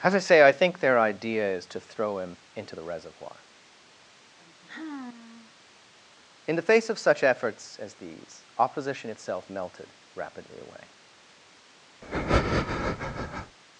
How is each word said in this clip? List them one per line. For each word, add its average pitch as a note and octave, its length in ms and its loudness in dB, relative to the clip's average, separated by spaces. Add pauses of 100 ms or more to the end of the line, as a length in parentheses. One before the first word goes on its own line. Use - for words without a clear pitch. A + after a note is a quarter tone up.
As F#3 120 4
I G3 40 2
say, D#3+ 280 8
I C#3 40 10
think F3 300 2
their C3 180 4
idea G#2+ 600 0
is F2 100 -10
to - 120 -10
throw G#2 400 -6
him F2+ 180 -10 (180)
into G2+ 220 -12
the E2+ 80 -12
reservoir." E2 640 -14 (3000)
In D#3 80 0
the E3 80 -2
face A3+ 260 4
of G#3+ 80 -4
such D3+ 260 4
efforts A#2+ 540 0
as G2+ 160 -14
these, - 540 -18 (100)
opposition C3 540 -2
itself G2+ 360 -8
melted F#2+ 460 -12 (220)
rapidly - 420 -12
away. - 360 -18 (2750)